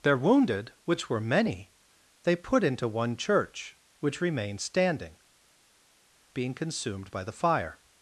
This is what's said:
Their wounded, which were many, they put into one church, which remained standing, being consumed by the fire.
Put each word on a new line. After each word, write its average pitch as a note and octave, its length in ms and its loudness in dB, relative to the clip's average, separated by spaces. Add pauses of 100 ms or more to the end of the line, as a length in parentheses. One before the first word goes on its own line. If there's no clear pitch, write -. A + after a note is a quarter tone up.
Their C#3+ 140 6
wounded, C3+ 560 4 (120)
which E3+ 260 -2
were A2+ 100 0
many, A#2 520 0 (500)
they F3 120 4
put G#3+ 280 0
into C3 240 0
one A#2 280 -2
church, - 640 -2 (220)
which C#3+ 220 -2
remained A2+ 380 -2
standing, E3+ 580 -2 (1160)
being B2+ 200 -4
consumed G#2+ 580 -6
by F#2+ 120 -8
the G#2+ 100 -8
fire. D3+ 460 0 (220)